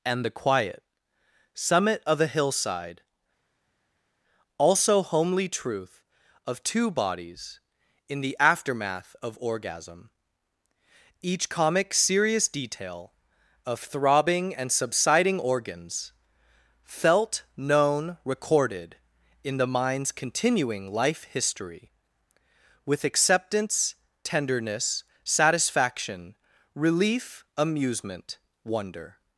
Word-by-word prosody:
And 125 0 -2
the 115 - -2
quiet: 135 -1 0 0.7
summit 200 +6 +2
of 155 0 +2
a 160 - +5
hillside, 130 - -2 1.6
also 195 +2 +5
homely 180 +3 0
truth 100 - -7 0.4
of 125 0 -7
two 230 +1 0
bodies 90 - -6 0.5
in 140 0 -6
the 135 0 -4
aftermath 115 - +1
of 115 -2 -9
orgasm, 90 -5 -8 1.1
each 180 0 -2
comic 170 +4 +1
serious 215 +3 +4
detail 95 - -9 0.5
of 120 -1 -4
throbbing 150 +6 +2
and 130 -1 -6
subsiding 160 +11 +4
organs 115 - -5 0.7
felt, 200 +7 +2
known, 145 +4 +1
recorded 130 - -1 0.5
in 135 -1 -5
the 125 - +2
mind's 130 +2 -1
continuing 125 - -2
life 150 +9 -1
history 90 -9 -4 1.0
with 145 +2 -1
acceptance, 185 +7 +3 0.3
tenderness, 130 -9 -2 0.2
satisfaction, 125 - +2 0.4
relief, 180 - 0
amusement, 125 - -3 0.3
wonder. 110 -5 -8
140 Hz, 90 wpm, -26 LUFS, 115-170 Hz, 1.6 s, a